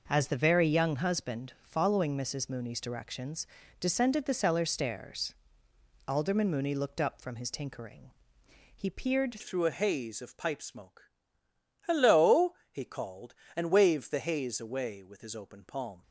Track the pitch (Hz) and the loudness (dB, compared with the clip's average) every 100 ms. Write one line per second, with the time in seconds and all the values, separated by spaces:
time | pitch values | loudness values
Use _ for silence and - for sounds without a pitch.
0 | - 147 139 131 156 175 165 156 165 131 | 2 0 2 2 4 4 4 4 2 0
1 | 180 180 - 113 127 - - 160 185 202 | -2 -2 -4 -8 -8 -16 -6 0 2 2
2 | 156 139 135 135 - 127 120 120 120 120 | 0 -2 -4 -6 -6 -6 -6 -6 -8 -8
3 | - - 127 160 - - - _ 180 - | -10 -10 -8 -10 -12 -16 -20 _ -4 2
4 | 254 294 277 247 185 165 165 - 135 104 | 2 2 -2 0 2 2 0 -2 -4 -4
5 | - - - _ _ _ _ _ _ _ | -10 -10 -10 _ _ _ _ _ _ _
6 | - 139 151 202 214 147 139 143 139 - | -4 -2 2 2 2 0 0 -2 -2 -2
7 | 143 - 131 117 123 - 143 - 113 147 | -2 -2 -10 -8 -8 -6 -8 -8 -14 -16
8 | 127 _ _ _ _ - - - 190 - | -20 _ _ _ _ -20 -20 -6 -6 -4
9 | 254 262 269 233 - 185 165 143 208 151 | 0 0 0 -6 -6 0 0 2 0 0
10 | 117 107 123 - 165 147 - 113 92 _ | -4 -10 -12 -6 -4 -4 -10 -16 -18 _
11 | _ _ _ _ _ _ _ _ - 330 | _ _ _ _ _ _ _ _ -2 4
12 | 247 165 170 277 359 _ _ - 123 - | 8 8 8 6 4 _ _ -10 -8 -8
13 | 104 92 120 - - - 170 190 190 151 | -8 -10 -16 -18 -10 -6 4 6 6 4
14 | - 143 165 156 123 113 113 131 123 101 | -2 -4 -2 -2 -2 -6 -6 -4 -4 -8
15 | 95 98 113 107 101 101 95 139 120 92 | -16 -16 -10 -10 -12 -18 -10 -8 -8 -12
16 | _ | _